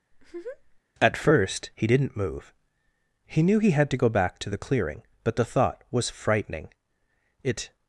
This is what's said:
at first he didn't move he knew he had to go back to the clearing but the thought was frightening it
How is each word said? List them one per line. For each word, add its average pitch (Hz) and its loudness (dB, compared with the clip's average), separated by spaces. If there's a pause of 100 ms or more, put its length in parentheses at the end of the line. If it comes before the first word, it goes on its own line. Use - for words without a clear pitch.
(1000)
at - 4
first - 0
he 113 -2
didn't 127 2
move 90 -8 (720)
he - 0
knew 202 4
he 208 4
had 147 2
to 131 0
go 127 4
back 95 0
to - -10
the 101 -4
clearing 95 -4 (200)
but 113 -2
the 117 2
thought - 0
was 123 -2
frightening 98 -2 (760)
it - -6 (180)